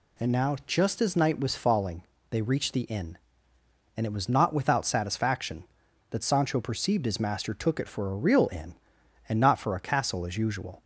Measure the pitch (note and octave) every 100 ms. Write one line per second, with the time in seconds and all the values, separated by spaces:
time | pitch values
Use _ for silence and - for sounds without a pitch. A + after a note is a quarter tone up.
0 | _ _ A#2+ B2 C#3 C#3 - - G3 -
1 | A3 E3+ D#3+ - C3+ - A#2+ A2 G2 E2+
2 | - _ _ A2+ A2 C3+ - C3 A#2+ G#2+
3 | E2 E2+ _ _ _ _ _ _ _ -
4 | A2+ G#2 F#2+ C3 E3+ D3+ C#3 B2 - A#2+
5 | G#2 - B2 B2+ - E2 - _ _ _
6 | _ F2+ - C#3 C#3+ C3 - A2 - G3+
7 | A#2+ G2 G#2+ G2+ - G#2 E3 D#3 - -
8 | G2 G2 D3 C4+ - - E2 - _ _
9 | _ _ - A2 C3+ A#2+ - F#2 - C#3+
10 | C3 F2+ F2 F2+ A2 G2 F#2 -